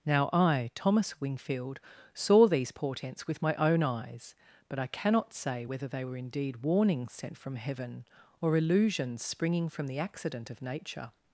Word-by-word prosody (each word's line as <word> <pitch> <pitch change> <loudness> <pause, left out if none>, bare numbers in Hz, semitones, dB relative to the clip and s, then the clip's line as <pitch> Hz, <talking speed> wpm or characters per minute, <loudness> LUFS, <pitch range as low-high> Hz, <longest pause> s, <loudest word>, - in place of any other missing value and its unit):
Now 140 -2 +3
I, 155 -9 +4
Thomas 200 -2 +1
Wingfield, 135 -1 -5 0.3
saw 215 +3 +8
these 130 - 0
portents 135 -2 -7
with 155 -2 -5
my 155 0 +2
own 160 +1 +4
eyes, 120 -3 -5 0.3
but 135 - -6
I 130 - -2
cannot 220 - +1
say 125 -3 -5
whether 135 +3 -6
they 130 0 -6
were 130 0 -8
indeed 130 0 -6
warnings 165 - +2
sent - - -11
from 135 -1 -9
heaven 125 0 -8 0.4
or 160 -1 +2
illusions 160 - +2
springing 170 0 -1
from 155 -2 -6
the 135 +2 -6
accident 155 - -6
of 120 - -13
nature. 130 0 -8
140 Hz, 165 wpm, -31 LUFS, 130-165 Hz, 0.4 s, saw